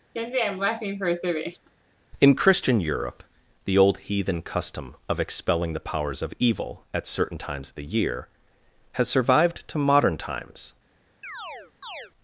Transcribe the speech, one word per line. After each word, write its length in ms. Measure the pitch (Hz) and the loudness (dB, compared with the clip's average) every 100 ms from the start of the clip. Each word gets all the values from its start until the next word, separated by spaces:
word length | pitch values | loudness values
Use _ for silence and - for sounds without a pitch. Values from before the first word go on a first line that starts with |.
| _ 233 240 254 208 190 202 208 202 202 185 175 180 156 170 - _ _ _ _ _ - | _ -8 -4 -2 -2 -2 -2 -2 -6 -2 -2 0 0 -2 -6 -12 _ _ _ _ _ 4
In 160 | 139 131 | 6 6
Christian 440 | 190 180 - 117 | 4 4 4 2
Europe 440 | 78 65 62 - - _ _ _ | 2 -2 -4 -8 -20 _ _ _
the 120 | - 95 | 2 6
old 220 | 98 98 | 6 4
heathen 420 | - 101 98 87 | -4 -2 0 -2
custom 540 | - 90 - - 65 - - | -2 -4 -4 -6 -10 -14 -6
of 100 | 80 | -4
expelling 540 | 78 - - 85 85 | -2 -2 0 0 0
the 160 | 78 - | -4 -4
powers 340 | 78 73 71 | -4 -4 -4
of 100 | 78 - | -6 0
evil 460 | 120 110 - - _ | 0 0 -4 -10 _
at 140 | 87 - | -6 -2
certain 320 | - 90 82 | -2 -2 -4
times 320 | - 71 67 | -6 -8 -8
of 40 | |
the 100 | - | -10
year 440 | 71 107 80 62 - _ _ _ _ _ _ | -4 0 0 -2 -10 _ _ _ _ _ _
has 160 | - 120 | -2 2
survived 580 | 135 127 131 170 - - | 2 4 4 4 -2 -8
to 100 | 151 | -2
modern 380 | 143 143 117 78 | 4 4 4 0
times. 580 | - 62 - - - - _ _ _ _ 1077 1047 762 605 554 _ 932 - - _ | -6 -8 -8 -12 -12 -16 _ _ _ _ -16 -14 -12 -14 -18 _ -14 -14 -14 _